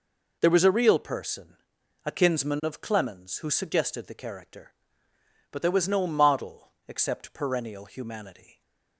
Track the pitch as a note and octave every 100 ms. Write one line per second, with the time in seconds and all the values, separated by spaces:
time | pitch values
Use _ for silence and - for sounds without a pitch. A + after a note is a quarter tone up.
0 | _ _ _ _ E3+ E3+ F#3+ G3 A#3+ E3
1 | - A#2 F2+ - E2+ - _ _ _ _
2 | D#3 - F3 D#3+ C#3+ D3 D#3 - - G#3
3 | B2+ F#2 F#2 - D#3 - F3 F3 C#3+ B2
4 | A2 A2 A#2 G2 - G2+ E2 _ _ _
5 | _ _ _ _ _ C#3+ E3+ F#3+ F3 G3+
6 | F3+ D3+ D3 C#3 G2 - _ _ - -
7 | - B2+ - - C#3 B2+ A#2 G2+ G2+ -
8 | A#2 A2 G2+ - - _ _ _ _